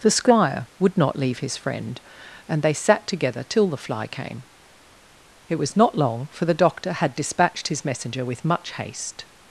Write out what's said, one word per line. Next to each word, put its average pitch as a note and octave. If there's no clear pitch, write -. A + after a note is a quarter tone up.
The G#3+
squire E3
would F#3
not C#3+
leave C3
his C3
friend, A2+
and D#3
they D#3
sat -
together C3
till G3+
the C#3+
fly A2+
came. -
It E3+
was C#3+
not A3
long, B2
for -
the E3+
doctor E3+
had D#3
dispatched -
his -
messenger B2
with B2
much E3
haste. -